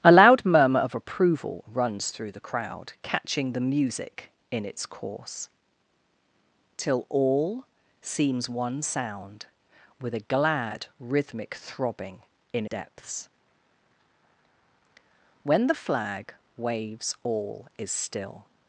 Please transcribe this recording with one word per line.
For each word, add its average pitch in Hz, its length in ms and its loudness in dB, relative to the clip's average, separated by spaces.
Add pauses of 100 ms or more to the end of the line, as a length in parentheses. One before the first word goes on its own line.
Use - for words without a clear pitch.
A 175 80 12
loud 214 320 10
murmur 139 360 6
of 123 180 0
approval 117 720 0
runs 113 400 -2
through 107 220 -10
the 110 80 -16
crowd, 104 540 -8 (100)
catching - 480 -4
the 123 80 -4
music 131 720 -4 (180)
in 110 140 -4
its - 220 -10
course, - 640 -12 (1300)
till - 320 0
all 143 560 0 (340)
seems 131 480 -2
one 123 340 -4
sound, 104 640 -8 (540)
with 120 140 -6
a 110 80 -6
glad 135 640 -2 (140)
rhythmic 123 540 -4
throbbing 110 680 -8 (340)
in 110 120 -2
depths. - 640 -12 (2250)
When 170 240 2
the 311 80 2
flag 107 580 -4 (240)
waves 113 680 -6
all 110 420 -4 (100)
is 101 140 -8
still. - 560 -8 (220)